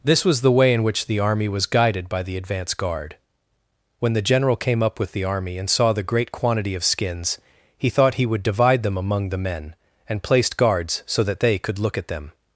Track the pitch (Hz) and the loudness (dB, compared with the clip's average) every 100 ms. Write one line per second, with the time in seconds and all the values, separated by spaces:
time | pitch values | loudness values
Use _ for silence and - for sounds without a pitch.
0 | 131 160 190 131 131 123 131 117 110 104 | 4 4 4 4 4 6 6 4 2 0
1 | - 107 104 107 104 101 - 117 117 98 | -2 0 2 0 0 -2 0 4 4 0
2 | 87 92 92 92 92 95 90 - 92 80 | -4 -6 -4 -6 -4 -6 -4 -4 -4 -4
3 | 78 - _ _ _ _ _ _ _ _ | -8 -16 _ _ _ _ _ _ _ _
4 | 120 113 101 127 135 117 - 117 110 - | 0 0 2 2 2 0 0 0 0 -2
5 | 101 101 95 98 92 92 98 - 117 107 | -6 -2 -2 -2 -4 -6 -4 2 2 0
6 | 90 117 120 - 120 113 101 92 - - | 0 -2 -2 -2 -2 0 -2 -2 -4 -2
7 | 95 87 85 - _ _ _ _ 131 - | -4 -4 -6 -8 _ _ _ _ -2 2
8 | 135 123 123 110 95 101 123 131 107 95 | 2 2 -2 0 -2 2 4 4 0 -2
9 | 98 101 98 92 95 82 76 - _ _ | -2 -2 -2 -4 -4 -6 -10 -16 _ _
10 | - 107 - 127 117 - 117 92 85 - | -8 -8 2 2 2 0 2 2 -4 -8
11 | - - 101 92 120 101 - 101 107 - | -4 -2 -2 0 0 0 -4 -4 -4 -4
12 | - 80 73 _ _ | -8 -10 -10 _ _